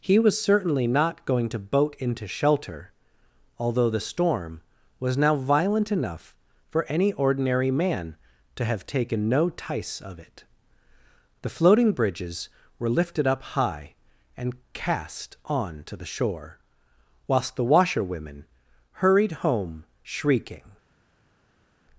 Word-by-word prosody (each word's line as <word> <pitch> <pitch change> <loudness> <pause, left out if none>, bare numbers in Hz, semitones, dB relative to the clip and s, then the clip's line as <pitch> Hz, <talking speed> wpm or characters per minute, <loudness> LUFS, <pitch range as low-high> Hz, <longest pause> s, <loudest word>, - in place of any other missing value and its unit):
He 195 +2 +5
was 215 -1 +5
certainly 180 - +3
not 150 +7 +1
going 125 -3 +1
to 115 - -5
boat 140 +9 +1
into 120 -3 -3
shelter, 120 - -1 0.7
although 120 0 +1
the 110 - 0
storm 105 - -2 0.4
was 130 0 -1
now 150 +2 +4
violent 175 +11 +2
enough 90 - -4 0.3
for 165 0 -1
any 185 +7 +2
ordinary 130 -2 +1
man 130 - -1 0.4
to 125 - -3
have 110 -5 -3
taken 115 -5 -1
no 150 +8 +3
tice - - -6
of 95 -2 -12
it. 85 - -20 1.0
The - - -3
floating 210 +6 +6
bridges 90 - -3 0.3
were 115 - -1
lifted 160 +2 +1
up 135 0 +1
high 75 - -3 0.4
and 125 0 -5 0.2
cast - - -5
on 100 - -4
to - - -10
the - - -13
shore, - - -4 0.7
whilst 130 0 +1
the 125 - -1
washerwomen 90 - +2 0.5
hurried 190 -2 +3
home 95 - -1 0.2
shrieking. - - -2
130 Hz, 125 wpm, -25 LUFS, 105-165 Hz, 1.0 s, floating